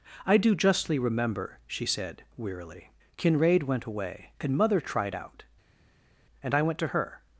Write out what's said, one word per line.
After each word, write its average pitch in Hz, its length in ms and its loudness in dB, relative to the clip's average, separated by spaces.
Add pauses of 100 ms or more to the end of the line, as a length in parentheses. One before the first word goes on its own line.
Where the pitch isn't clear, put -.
(240)
'I 196 120 6
do 214 180 6
justly 180 420 2
remember,' 117 680 -2
she - 180 -6
said, 90 380 -6 (120)
wearily. 90 540 -8 (280)
'Kinraid 165 460 4
went 131 220 -2
away, 98 540 -6
and 139 180 -2
mother 202 240 2
tried 101 340 -4
out; - 300 -12 (1000)
and 127 100 -2
I 143 80 2
went 160 180 0
to 151 100 -4
her. - 360 -4 (180)